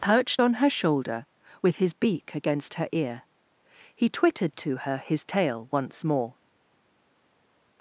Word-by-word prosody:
Perched 240 +5 +4
on 245 -1 +6
her 280 +5 +5
shoulder, 140 - 0 0.4
with 180 -4 +3
his 185 -4 +2
beak 210 -9 -1
against 145 -1 -2
her 160 -1 -2
ear, 130 -7 -2 0.7
he 235 -2 +2
twittered 215 - +2
to 140 -4 -2
her 135 -1 -2
his 155 +2 -3
tale 140 - -1
once 140 +2 -3
more. 130 -7 0
155 Hz, 140 wpm, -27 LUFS, 135-200 Hz, 0.7 s, on